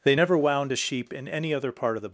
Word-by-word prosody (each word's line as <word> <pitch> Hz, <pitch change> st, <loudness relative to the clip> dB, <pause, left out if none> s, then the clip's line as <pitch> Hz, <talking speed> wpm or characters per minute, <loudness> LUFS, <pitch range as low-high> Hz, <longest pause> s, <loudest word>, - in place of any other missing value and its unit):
They 140 Hz, -, +6 dB
never 175 Hz, +4 st, +5 dB
wound 140 Hz, -2 st, +2 dB
a 130 Hz, -, -1 dB
sheep 125 Hz, -1 st, -2 dB
in 135 Hz, 0 st, -10 dB
any 155 Hz, 0 st, -3 dB
other 135 Hz, -3 st, -3 dB
part 115 Hz, -1 st, -2 dB
of 110 Hz, -, -6 dB
the. -, -, -21 dB
140 Hz, 310 wpm, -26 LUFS, 130-155 Hz, -, They